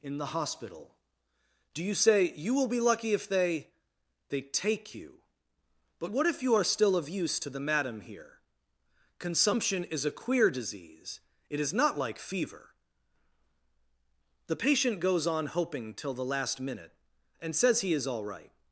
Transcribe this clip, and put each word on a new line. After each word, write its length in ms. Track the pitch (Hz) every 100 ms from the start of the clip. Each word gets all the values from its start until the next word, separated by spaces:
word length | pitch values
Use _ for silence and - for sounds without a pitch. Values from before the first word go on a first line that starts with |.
In 140 | 143 143
the 100 | 139
hospital, 680 | 170 147 - 107 80 73 _ _ _ _ _ _ _ _
do 80 | 151
you 100 | 185
say? 400 | 202 220 208 180
You 200 | - 175
will 120 | 262 254
be 120 | 240
lucky 340 | 233 226 220
if 160 | 202 -
they 380 | 190 180 160 - _ _ _ _ _ _
they 120 | 139
take 540 | 135 - 214 220 -
you, 260 | 113 76 - _ _ _ _ _ _ _ _
but 120 | -
what 160 | 226 339
if 160 | 285
you 120 | 254
are 100 | 220
still 320 | 175 - 208 180
of 140 | 143
use 280 | 190 165 -
to 100 | 135
the 80 | 135
madam 440 | 143 151 131 110
here? 400 | 92 92 76 - _ _ _ _ _ _ _ _
Consumption 680 | 175 170 208 226 - 190
is 220 | 175 151 143
a 60 |
queer 400 | - - 254 208
disease, 680 | 127 110 101 82 80 - - _ _ _
it 80 | 147
is 160 | 143
not 240 | 190 285 147
like 220 | 127 -
fever. 560 | - 190 135 76 - _ _ _ _ _ _ _ _ _ _ _ _ _ _ _ _ _ -
The 100 | 156
patient 440 | 269 294 254 190
goes 260 | 180 180 151
on 220 | 160 147
hoping 460 | 175 160 135 110
till 200 | 104 143
the 100 | 127
last 360 | 127 139 127 -
minute 320 | 131 110 82 _ _ _ _ _
and 140 | 165 156
says 240 | 247 226
he 120 | 190
is 140 | 151 127
all 180 | 117
right. 280 | 104 90 - _ _